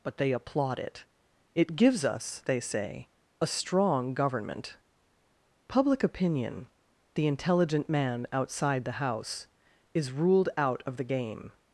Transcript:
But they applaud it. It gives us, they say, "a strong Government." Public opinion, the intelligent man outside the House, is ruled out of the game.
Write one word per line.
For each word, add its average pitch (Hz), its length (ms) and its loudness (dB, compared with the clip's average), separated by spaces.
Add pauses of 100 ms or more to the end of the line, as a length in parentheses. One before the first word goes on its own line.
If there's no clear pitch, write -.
But - 140 -8
they 139 140 2
applaud 131 480 -2
it. - 260 -10 (480)
It 165 220 2
gives 233 280 6
us, - 420 -4
they 127 160 0
say, - 480 -6 (320)
"a - 60 2
strong 151 680 0
Government." 123 640 -4 (920)
Public 269 360 2
opinion, 139 680 -2 (460)
the 151 120 2
intelligent 156 640 2
man 131 420 0
outside 135 540 -2
the 123 160 -6
House, 120 460 -6 (460)
is 135 200 -2
ruled 185 420 4
out 135 300 0
of 127 120 -6
the 123 120 -6
game. 120 460 -6 (200)